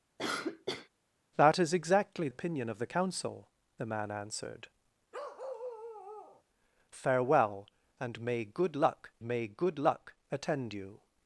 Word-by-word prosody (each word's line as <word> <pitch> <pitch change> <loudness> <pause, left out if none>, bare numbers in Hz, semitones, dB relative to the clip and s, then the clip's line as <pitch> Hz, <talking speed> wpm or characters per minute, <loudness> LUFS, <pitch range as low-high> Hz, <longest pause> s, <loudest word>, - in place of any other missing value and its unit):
"That 155 +4 +9
is 180 -1 +3
exactly 185 -1 +3
opinion 130 -2 -4
of 110 - -6
the 120 - -3
Council," 180 +4 -2 0.3
the - - -5
man 105 -1 -4
answered. 105 +2 -7 2.2
"Farewell, 125 -7 +4 0.3
and 120 -4 -7
may 120 -1 -1
good 155 - -1
luck - - +2
may 120 -1 -2
good 155 - -1
luck - - +1 0.2
attend 140 - -2
you!" 100 +1 -11
125 Hz, 105 wpm, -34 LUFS, 110-165 Hz, 2.2 s, That